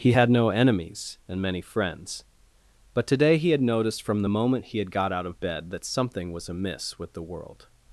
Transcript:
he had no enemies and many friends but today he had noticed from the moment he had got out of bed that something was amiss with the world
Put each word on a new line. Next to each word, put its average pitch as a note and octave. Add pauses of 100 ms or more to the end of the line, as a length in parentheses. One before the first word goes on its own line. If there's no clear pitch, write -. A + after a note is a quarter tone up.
he B2
had A#2+
no A#2+
enemies G2 (100)
and F#2
many F#2
friends F2 (680)
but A#2+
today D3+
he D#3+
had D3+
noticed A2+
from G#2
the G2+
moment A2+
he A2
had F#2
got F#2+
out F2+
of F2
bed E2
that F2
something G#2
was E2+
amiss F2+
with E2+
the E2+
world - (240)